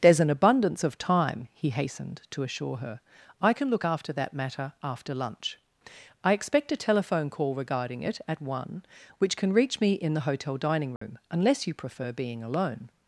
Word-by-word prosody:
"There's 170 -1 +11
an 160 -3 +5
abundance 200 - +5
of 155 -7 0
time," 170 -10 +2
he 155 - -2
hastened 135 +1 -5
to 140 - -5
assure 120 - -4
her. - - -9 0.4
"I 215 +4 +6
can 275 +3 -2
look 225 -7 +1
after 160 -2 -1
that 140 0 -3
matter 135 0 -5
after 140 0 -6
lunch. 125 -4 -5 0.6
I 185 - +5
expect 290 +9 +2
a 300 - +1
telephone 195 - +2
call 140 -2 -1
regarding 125 -2 -4
it 215 - -3
at 160 0 -4
one, 145 +8 -7 0.3
which 195 -1 +3
can 195 -3 +1
reach 240 +5 +4
me 200 -2 +5
in 165 -4 -1
the 155 -1 -2
hotel 135 -1 -2
dining 150 -2 0
room 115 0 -13
unless 220 +8 +3
you 170 - -2
prefer 130 -3 -8
being 120 -2 -6
alone." 120 - -3
155 Hz, 190 wpm, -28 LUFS, 130-190 Hz, 0.6 s, There's